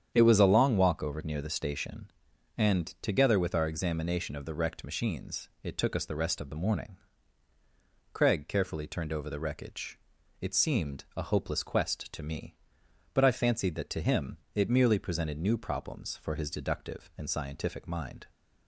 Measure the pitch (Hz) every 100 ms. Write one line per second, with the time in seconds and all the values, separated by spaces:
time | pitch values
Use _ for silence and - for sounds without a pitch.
0 | _ 117 117 104 98 107 139 104 92 85
1 | 76 76 78 76 73 - 73 71 - -
2 | 92 _ _ _ _ - 107 92 82 -
3 | - 98 131 104 85 85 80 78 90 82
4 | 82 87 - 73 71 76 82 - - -
5 | 113 76 50 - - _ 90 - 117 87
6 | - 76 82 - 71 76 92 101 - 92
7 | _ _ _ _ _ _ _ _ _ _
8 | _ - 147 85 71 101 92 80 76 -
9 | 78 78 73 73 78 76 - - - -
10 | _ _ _ _ 92 - - 127 73 69
11 | - - 101 104 - 76 - 107 - -
12 | - - 76 80 82 _ _ _ _ _
13 | _ - 131 - 120 117 95 76 78 82
14 | 80 117 67 - _ 104 101 123 123 104
15 | - 85 80 73 90 113 - 67 - -
16 | - - - 76 76 76 71 76 - -
17 | - - 76 - 69 71 87 - - 85
18 | 65 - - _ _ _